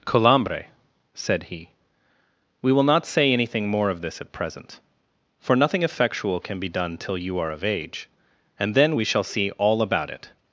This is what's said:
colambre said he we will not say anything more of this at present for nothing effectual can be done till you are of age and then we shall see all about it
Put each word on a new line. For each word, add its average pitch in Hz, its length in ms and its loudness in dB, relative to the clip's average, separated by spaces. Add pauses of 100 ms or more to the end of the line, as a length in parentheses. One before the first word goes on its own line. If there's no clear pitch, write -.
colambre 113 600 4 (480)
said 87 300 -2
he 82 260 -14 (920)
we 131 100 2
will 139 120 6
not 151 220 4
say 143 260 2
anything 117 360 0
more 104 220 0
of 87 120 -4
this 82 200 -8
at 71 100 -14
present - 480 -10 (600)
for - 160 2
nothing 147 280 2
effectual 113 560 -2
can 95 200 -8
be 92 100 -6
done 87 280 -4
till 95 200 -6
you 90 220 -4
are 82 120 -2
of 78 120 -8
age 90 460 -4 (500)
and 104 160 -2
then 151 220 4
we 113 100 0
shall 107 180 0
see 98 280 -4
all 110 300 2
about 92 300 -2
it - 200 -16 (220)